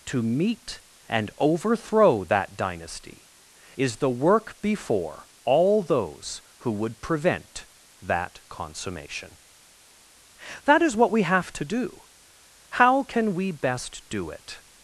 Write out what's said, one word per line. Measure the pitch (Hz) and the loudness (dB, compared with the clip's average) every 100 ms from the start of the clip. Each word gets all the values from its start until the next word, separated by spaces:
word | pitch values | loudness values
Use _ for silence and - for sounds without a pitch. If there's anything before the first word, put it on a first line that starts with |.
To | - 131 | -2 -2
meet | 113 127 202 220 - - - - - | 0 0 0 -2 -10 -16 -18 -20 -4
and | 113 101 - | -2 -2 0
overthrow | 147 165 208 226 - 220 202 113 | 0 0 0 -2 0 6 6 4
that | 87 104 92 - | 2 0 0 -4
dynasty | 98 85 82 - - - - - - - - - | -6 -6 -12 -14 -16 -20 -20 -20 -20 -20 -16 -4
is | 131 110 | -2 0
the | 135 | -2
work | 120 156 214 - - | 2 4 4 0 -6
before | 208 214 - 107 80 71 - - | -2 -2 -2 -2 -2 -12 -20 -8
all | - 143 185 214 | 2 4 4 2
those | 170 143 87 69 - - - - | 2 -2 -2 -8 -14 -14 -18 -8
who | 127 | -4
would | 104 113 113 | -2 -4 -6
prevent | - 160 165 92 - - - - - - | -6 -2 0 -2 -8 -18 -20 -20 -20 -14
that | 92 87 90 - - | -2 -2 -2 -12 -20
consummation. | - 80 76 98 87 71 - 87 82 - - - - - - - - - - - - | -12 -12 -8 -10 -10 -10 -14 -14 -20 -20 -20 -20 -20 -20 -20 -20 -20 -20 -20 -18 -4
That | - 302 | 4 6
is | 330 214 | 4 4
what | 220 | 4
we | 220 | 4
have | 170 185 - | 4 2 0
to | - | -10
do. | 147 226 226 - - - - - - - - | -6 -4 -6 -10 -20 -20 -20 -20 -20 -20 -12
How | - 247 269 | 4 6 6
can | - 233 220 | 0 0 0
we | 175 190 | 0 -4
best | 156 135 127 - - - | -2 -2 -2 -6 -14 -8
do | 104 82 | -6 -6
it? | 73 - - - - | -10 -16 -20 -20 -20